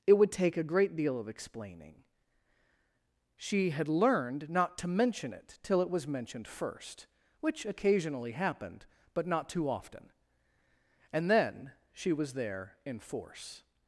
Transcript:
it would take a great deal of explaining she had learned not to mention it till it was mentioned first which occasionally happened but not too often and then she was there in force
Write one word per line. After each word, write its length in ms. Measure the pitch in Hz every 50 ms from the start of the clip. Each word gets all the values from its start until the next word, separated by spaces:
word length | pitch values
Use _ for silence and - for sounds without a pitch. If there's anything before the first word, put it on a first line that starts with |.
| _
it 60 | - 202
would 200 | 202 208 202
take 240 | - - 185 175 165
a 80 | 175 160
great 320 | 147 165 190 202 185 170
deal 220 | 160 151 147 131 120
of 100 | 107 107
explaining 760 | 107 - - - - 113 107 98 87 85 78 78 78 - _ _ _ _ _ _ _ _ _ _ _ _ _ _ _ _ _ _ _ _ _ _ _ _ _ _ _
she 340 | _ - - 208 196 190 180
had 180 | 143 147 156 147
learned 600 | 156 165 208 262 254 175 127 120 131 147 156 147
not 280 | 165 180 180 175 - -
to 100 | - 175
mention 440 | 180 196 240 247 214 - - 127
it 260 | 98 87 - - - -
till 200 | - - 196 180
it 80 | 180 175
was 160 | 180 175 131
mentioned 420 | 147 143 131 117 - - 120 107 -
first 580 | - - 170 131 - - - - - - - _ _ _ _ _ _ _
which 240 | - 320 311 - -
occasionally 680 | 214 196 - - 202 202 196 160 160 143 127 120 120
happened 520 | 113 143 190 180 147 - 110 87 92 - - _ _ _ _ _ _
but 100 | 175 160
not 240 | 180 170 160 139 -
too 200 | - 180 156 139
often 420 | 120 95 - - - - - - _ _ _ _ _ _ _ _ _ _ _ _ _ _ _ _ _ _ _ _
and 180 | - 156 170 180
then 400 | 214 226 156 107 - 107 123 139 - _ _ _
she 200 | _ - - 185
was 200 | 160 147 156 135
there 440 | 127 131 120 104 95 95 95 98 - _ _
in 140 | 143 123 107
force 640 | - - - 117 85 - - - - - - - _ _ _ _ _